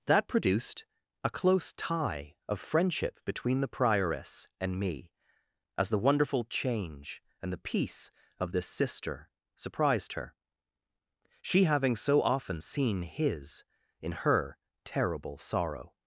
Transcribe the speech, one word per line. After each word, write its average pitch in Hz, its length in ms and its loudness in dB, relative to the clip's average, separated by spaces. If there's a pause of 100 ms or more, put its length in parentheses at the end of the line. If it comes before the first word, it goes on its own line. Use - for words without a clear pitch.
That 170 220 4
produced - 580 0 (380)
a 113 60 0
close - 440 2
tie 87 640 -4 (120)
of 104 120 -2
friendship - 680 0
between 127 360 -2
the 139 60 0
prioress 98 800 0 (120)
and 95 200 -2
me, 92 320 -4 (640)
as 98 120 0
the 107 100 2
wonderful 139 460 2
change 87 760 -6 (200)
and 92 120 -2
the 87 40 -4
peace - 540 -2 (280)
of 87 140 -2
this 90 140 0
sister - 640 0 (260)
surprised 131 580 0
her, - 200 -8 (1080)
she 190 220 4
having 139 320 2
so 143 260 4
often 110 400 0
seen 107 420 2
his 85 600 -2 (360)
in 85 120 -4
her 85 460 0 (260)
terrible 80 540 -4
sorrow. 80 560 -2 (120)